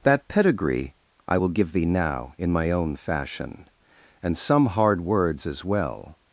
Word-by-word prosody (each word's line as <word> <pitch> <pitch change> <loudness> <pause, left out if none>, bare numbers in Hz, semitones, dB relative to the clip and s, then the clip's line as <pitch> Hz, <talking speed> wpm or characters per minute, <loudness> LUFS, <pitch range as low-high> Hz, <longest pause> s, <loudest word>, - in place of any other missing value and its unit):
"That 140 0 +4
pedigree 70 - +1 0.3
I 90 - +2
will 90 0 +2
give 85 -1 0
thee 90 -3 +1
now, 80 -7 -1
in 85 -1 -1
my 85 0 +1
own 85 -4 -1
fashion 70 0 -7 0.5
and 85 -2 -2
some 145 +8 +4
hard 105 -5 +3
words 85 -5 0
as 75 +4 -6
well." 100 -5 -3
85 Hz, 160 wpm, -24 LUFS, 80-105 Hz, 0.5 s, That